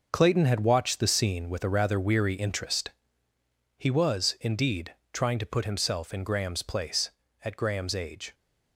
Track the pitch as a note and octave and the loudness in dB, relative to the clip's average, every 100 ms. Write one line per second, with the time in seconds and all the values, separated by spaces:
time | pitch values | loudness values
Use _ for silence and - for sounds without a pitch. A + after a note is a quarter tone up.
0 | _ - E3+ F3+ C#3+ A#2 G#2+ B2 - - | _ 4 4 6 4 4 4 4 2 0
1 | G#2+ - A2 F2 E2+ F2 G2 G2+ G#2 G2+ | 0 2 2 0 -4 -2 0 2 2 2
2 | F#2+ A2 G2+ F#2+ G2+ - - - - _ | 2 2 2 0 -2 -4 -4 -4 -6 _
3 | _ _ _ _ _ _ _ _ C3+ C3+ | _ _ _ _ _ _ _ _ 0 2
4 | E3+ G2+ - - A#2 A2 C3+ F#2 E2+ - | 2 2 -2 -2 -2 0 0 -2 -6 -16
5 | _ - B2 A#2+ G#2 A#2 G#2+ G2+ - F#2 | _ -2 -2 -2 -2 -4 -2 -2 -2 -4
6 | E2 G2 F#2+ G#2 F#2 F2 - G#2 D#2 - | -6 -6 -2 -2 -2 -6 -4 -6 -4 -4
7 | - _ _ _ A2+ - A2 G2+ F#2 F#2+ | -6 _ _ _ -10 -4 -2 -2 -2 -4
8 | D#2+ D#2+ - _ _ _ _ | -6 -10 -14 _ _ _ _